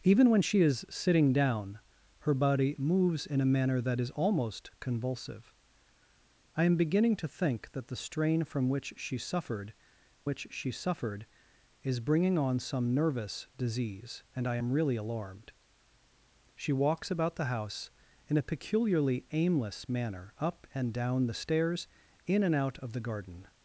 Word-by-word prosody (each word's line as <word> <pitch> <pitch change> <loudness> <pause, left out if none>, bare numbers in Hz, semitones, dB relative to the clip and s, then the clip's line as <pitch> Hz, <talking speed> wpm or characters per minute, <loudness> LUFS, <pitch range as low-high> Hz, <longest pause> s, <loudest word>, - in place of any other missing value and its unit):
Even 220 +6 +8
when 215 -3 +7
she 195 +1 +4
is 145 -8 +4
sitting 165 -6 +4
down 115 -7 +1 0.5
her 150 - +4
body 140 +1 +3
moves 165 +2 +2
in 135 -2 0
a - - +2
manner 130 -1 +3
that 125 0 -1
is 125 +1 -1
almost 155 - -1
convulsive. 125 0 -5 1.0
I 165 - +4
am 175 0 +6
beginning 200 +7 +4
to 165 - -5
think 140 - -2
that 135 - -8
the 125 - -7
strain 160 +2 0
from 140 -4 -1
which 135 0 -2
she 130 - -5
suffered 115 - -4 0.5
which 140 -1 -4
she 130 - -4
suffered 115 - -4 0.6
is 130 -2 -1
bringing 165 +9 +3
on 130 -3 +1
some 120 0 -1
nervous 135 -8 -1
disease, 120 -2 -5
and 125 -1 -2
I 120 -1 0
am 120 +1 -1
really 145 -4 +2
alarmed. 105 -2 -7 1.0
She 145 - -1
walks 150 +7 +1
about 165 -2 0
the 160 - -1
house 110 -5 -4 0.4
in 150 - +2
a 150 - +3
peculiarly 160 - +1
aimless 155 - 0
manner, 110 -5 -4
up 170 +2 -3
and 125 -4 -2
down 125 +1 +1
the 115 - -4
stairs, 165 +5 0 0.4
in 200 +3 +4
and 170 -5 +3
out 135 -2 0
of 130 -3 -9
the 125 - -5
garden. 100 -5 -8
135 Hz, 160 wpm, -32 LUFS, 120-160 Hz, 1.0 s, Even